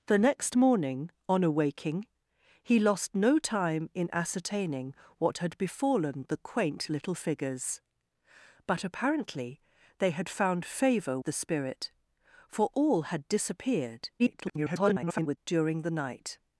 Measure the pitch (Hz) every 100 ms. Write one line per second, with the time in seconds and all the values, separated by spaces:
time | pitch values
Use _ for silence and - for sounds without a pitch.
0 | - 208 240 - - 247 262 233 139 131
1 | 165 _ - 185 175 151 147 - 160 165
2 | 208 _ _ _ _ _ - 233 208 196
3 | - 196 214 302 - 214 175 160 160 185
4 | 175 170 170 185 - 208 185 135 131 -
5 | - _ 160 - 175 - 180 - 277 247
6 | 151 139 131 156 - - 170 - - 151
7 | - 180 - 147 135 131 - - _ _
8 | _ _ _ - - _ - 175 185 -
9 | 254 311 - 147 123 139 _ _ _ _
10 | 190 151 - - 190 180 - - 269 233
11 | 147 131 - - - 156 135 - - _
12 | _ _ _ - _ - 214 - 302 196
13 | 151 165 - 208 - 185 262 214 123 113
14 | - _ 240 - - 151 147 165 202 196
15 | 170 - 156 - - 165 156 160 160 160
16 | 139 104 - - _